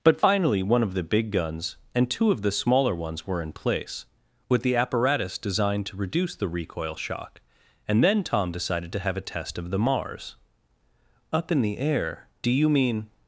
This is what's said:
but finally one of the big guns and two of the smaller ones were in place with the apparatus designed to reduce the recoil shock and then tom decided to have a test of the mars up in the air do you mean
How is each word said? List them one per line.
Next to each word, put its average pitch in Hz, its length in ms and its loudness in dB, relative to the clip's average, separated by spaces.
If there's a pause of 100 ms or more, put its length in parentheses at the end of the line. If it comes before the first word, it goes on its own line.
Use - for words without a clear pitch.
but 160 180 4
finally 180 440 4
one 117 200 4
of 95 100 -2
the 92 100 0
big 110 280 0
guns 82 460 -2 (160)
and 123 160 2
two 220 220 2
of 120 100 0
the 101 100 2
smaller 127 440 2
ones 80 320 -6
were 90 140 -2
in 80 100 -6
place - 540 -4 (420)
with 123 160 2
the 123 120 2
apparatus 120 640 0
designed 101 500 0
to 95 100 -10
reduce 127 380 -2
the 101 120 -4
recoil 82 480 -6
shock - 460 -8 (460)
and 107 160 4
then 202 200 4
tom 95 280 0
decided 87 420 -4
to 101 60 -2
have 92 180 -2
a 92 100 -6
test - 320 -6
of 87 120 -6
the 95 80 0
mars 117 580 -2 (960)
up 160 180 -2
in 151 100 4
the 104 160 0
air 113 520 -2 (120)
do 120 100 0
you 147 180 4
mean 123 400 2 (180)